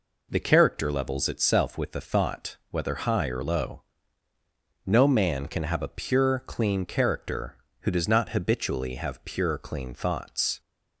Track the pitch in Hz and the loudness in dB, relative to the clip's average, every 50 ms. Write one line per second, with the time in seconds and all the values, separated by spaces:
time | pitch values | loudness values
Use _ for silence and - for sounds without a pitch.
0 | _ _ _ _ _ _ - 90 - - 151 165 170 120 - - - 73 73 69 | _ _ _ _ _ _ -2 -2 2 6 6 6 6 6 4 -2 -2 -2 0 -2
1 | 67 65 67 69 - - 69 - - - - 101 73 - - - 76 - - - | -2 -2 -2 -2 -2 -4 -4 -2 0 2 4 2 2 2 -2 -6 -6 -4 -6 -10
2 | - - - 101 92 67 - - - - - _ _ _ - 80 76 - 69 - | -6 0 0 0 0 0 -4 -8 -12 -14 -14 _ _ _ -4 -4 -2 -2 -4 -2
3 | - 117 113 104 80 65 62 64 67 78 85 80 67 - 64 - _ _ _ _ | -2 0 0 0 0 -2 -2 -4 -2 0 0 0 0 -2 -6 -14 _ _ _ _
4 | _ _ _ _ _ _ _ _ _ _ _ _ _ _ _ _ _ 95 101 117 | _ _ _ _ _ _ _ _ _ _ _ _ _ _ _ _ _ 2 4 4
5 | 135 147 135 110 98 85 73 67 71 76 - 85 78 76 82 76 78 71 _ - | 6 6 4 4 4 2 0 -2 -4 -4 -4 -4 -2 0 -2 -2 -2 -6 _ -12
6 | - - 127 131 135 131 135 127 - - - - 117 104 98 95 92 - - 135 | -4 0 2 2 2 2 0 -2 -6 -8 -4 -2 0 0 0 -2 -2 -4 -2 0
7 | 127 113 82 - _ - 71 57 58 57 - _ _ _ _ _ - - 87 87 | 0 0 0 -2 _ -6 -6 -6 -6 -10 -12 _ _ _ _ _ -4 0 0 0
8 | 85 101 110 117 110 - - 107 90 - 120 - - - 76 64 65 64 64 73 | 2 2 2 2 2 0 -4 -2 0 0 0 0 0 -4 -4 -2 -4 -4 -6 -4
9 | 80 73 69 - _ - - - 92 82 76 73 - - 85 71 65 64 62 - | -6 -6 -6 -8 _ -8 -4 -2 0 0 0 -2 -6 -8 -6 -6 -6 -8 -8 -4
10 | - 90 85 65 50 - _ - - - - - _ _ _ _ _ _ _ _ | -4 -4 -2 -4 -6 -10 _ -6 -4 -4 -6 -8 _ _ _ _ _ _ _ _